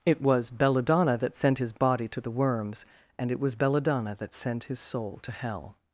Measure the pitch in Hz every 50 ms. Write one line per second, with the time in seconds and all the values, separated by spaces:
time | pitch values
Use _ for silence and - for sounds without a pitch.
0 | _ 175 156 - 135 135 131 123 120 - 127 113 135 139 131 131 123 156 156 175
1 | 180 147 120 113 127 123 - - - 139 135 123 127 113 110 - 135 131 127 120
2 | 117 110 - 127 - 120 113 123 135 135 123 113 107 104 107 - - _ _ _
3 | _ _ _ - 127 123 123 - 139 135 117 110 139 139 139 147 139 156 143 127
4 | 110 104 104 - 107 95 - - - 127 117 117 - - 131 - - - - 123
5 | 110 98 - - - - 104 - 127 117 107 90 69 101 - _ _ _